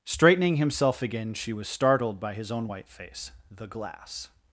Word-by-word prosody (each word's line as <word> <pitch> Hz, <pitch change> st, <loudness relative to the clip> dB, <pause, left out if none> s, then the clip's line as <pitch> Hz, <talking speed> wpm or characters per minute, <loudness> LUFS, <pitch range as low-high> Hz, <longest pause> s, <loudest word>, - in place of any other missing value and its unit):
Straightening 175 Hz, 0 st, +5 dB
himself 140 Hz, -3 st, +1 dB
again, 115 Hz, -3 st, -5 dB
she 115 Hz, +1 st, -6 dB
was 105 Hz, -2 st, -9 dB
startled 125 Hz, -7 st, +1 dB
by 105 Hz, 0 st, -7 dB
his 110 Hz, +1 st, -9 dB
own 115 Hz, -1 st, -5 dB
white 100 Hz, -2 st, -12 dB
face -, -, -13 dB, 0.2 s
the 110 Hz, +2 st, -15 dB
glass. 105 Hz, 0 st, -11 dB
115 Hz, 170 wpm, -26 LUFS, 105-135 Hz, 0.2 s, Straightening